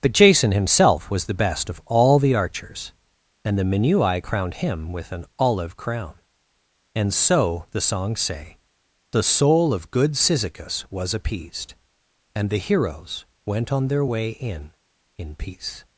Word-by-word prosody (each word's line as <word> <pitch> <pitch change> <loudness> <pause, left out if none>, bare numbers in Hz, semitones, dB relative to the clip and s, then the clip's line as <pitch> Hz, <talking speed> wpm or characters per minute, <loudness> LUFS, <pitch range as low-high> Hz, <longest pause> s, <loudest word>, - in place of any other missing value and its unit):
But 140 - +1
Jason 195 - +8
himself 95 -2 +4
was - - -2
the - - -5
best - - -2
of - - -9
all 120 +5 +5
the 140 -2 +3
archers, 100 -7 -5 0.5
and 105 -2 -1
the 95 - 0
Minuai 100 - +1
crowned 95 -3 -5
him 80 +1 -5
with 85 -2 -10
an 85 -2 -10
olive 100 -9 -1
crown; 115 -8 -7 0.8
and 105 -2 -1
so, 90 - +3
the - - -4
songs 105 +4 -1
say, 85 -7 -4 0.5
the - - +1
soul 155 +1 +4
of 85 -6 -7
good 140 +4 +1
Cyzicus 105 - 0
was 90 -1 -5
appeased, 105 -6 -8 0.6
and 105 -1 -2
the 105 0 -1
heroes - - -3 0.2
went 110 +4 -4
on 135 -1 -1
their 145 0 0
way 115 -4 -3
in 90 - -10 0.5
in 75 -3 -12
peace. 95 +3 -11
105 Hz, 155 wpm, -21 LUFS, 90-130 Hz, 0.8 s, Jason